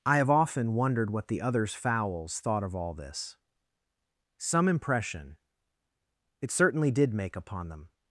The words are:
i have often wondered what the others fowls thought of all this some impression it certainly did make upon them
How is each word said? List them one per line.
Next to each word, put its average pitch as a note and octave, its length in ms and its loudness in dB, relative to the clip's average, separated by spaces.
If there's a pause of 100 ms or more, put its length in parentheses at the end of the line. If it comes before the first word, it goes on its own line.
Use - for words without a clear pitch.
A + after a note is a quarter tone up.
i C#3+ 120 4
have C#3 120 4
often C#3+ 440 2
wondered A#2 380 2
what A2 160 -4
the F#2+ 140 -2
others A#2 340 0
fowls G2+ 640 -2
thought G#2+ 240 0
of F#2 120 -4
all E2+ 180 -4
this C#2+ 440 -10 (1000)
some E3+ 300 2
impression A2 720 -2 (1040)
it C3 80 -8
certainly D#3 400 4
did B2+ 240 2
make G2 220 -4
upon F2 340 -8
them D#2+ 220 -14 (180)